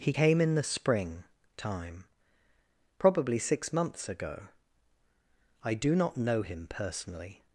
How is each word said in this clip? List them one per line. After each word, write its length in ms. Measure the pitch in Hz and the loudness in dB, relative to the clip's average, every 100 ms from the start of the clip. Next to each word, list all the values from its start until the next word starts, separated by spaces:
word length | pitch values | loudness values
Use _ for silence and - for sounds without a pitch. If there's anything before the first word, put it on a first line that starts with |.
"He 120 | - | 0
came 320 | 139 156 165 | 4 6 6
in 120 | 160 | 4
the 100 | 156 | 2
spring, 600 | 135 - - 110 87 85 - _ _ - | 0 -2 0 0 0 -10 -16 _ _ -10
time; 480 | 110 92 85 85 92 _ _ _ _ _ _ _ _ _ | -6 -6 -6 -12 -18 _ _ _ _ _ _ _ _ _
probably 400 | 190 180 131 117 | 4 4 0 -2
six 340 | - 151 - | 0 -2 0
months 340 | 160 170 - - | -2 -2 -6 -12
ago. 360 | 92 80 73 98 _ _ _ _ _ _ _ _ _ _ _ | -8 -8 -10 -16 _ _ _ _ _ _ _ _ _ _ _
I 100 | 117 | -6
do 220 | 110 143 | 0 2
not 220 | 180 175 131 | 2 2 0
know 260 | 117 113 | 0 0
him 260 | 92 85 85 | 0 -8 -10
personally. 760 | - 98 - - 85 90 104 _ | -6 -6 -6 -10 -12 -14 -18 _